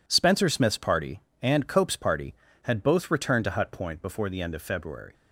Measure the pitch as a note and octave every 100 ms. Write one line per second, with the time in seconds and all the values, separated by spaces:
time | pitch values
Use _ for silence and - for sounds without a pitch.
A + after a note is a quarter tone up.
0 | _ - F3+ F#3+ F#3 - A#2 - - E2
1 | C#2 - _ _ A#2+ D3 - G3 F#3+ -
2 | G2 D#2 C#2 - _ _ - A2 C#3 F3
3 | - D#3 - A#2+ G2+ G#2 G2 - F2+ D#2+
4 | F#2+ - G2+ F#2 E2+ D#2 - F#2 D#2+ B1
5 | G1+ _ _